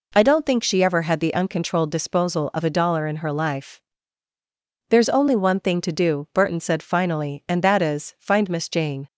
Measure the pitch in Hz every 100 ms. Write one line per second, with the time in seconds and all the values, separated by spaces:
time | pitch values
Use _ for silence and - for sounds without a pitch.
0 | _ - 220 311 285 240 - 185 185 175
1 | 165 160 160 - 185 175 165 170 160 160
2 | - 180 180 165 147 160 160 160 170 160
3 | 151 151 160 147 156 135 - - _ _
4 | _ _ _ _ _ _ _ _ _ 226
5 | 226 262 285 233 185 190 196 175 175 160
6 | 175 143 151 - 196 170 - 160 - 175
7 | 185 156 147 143 - 175 190 202 160 147
8 | - _ - 202 196 170 - 170 151 139
9 | 139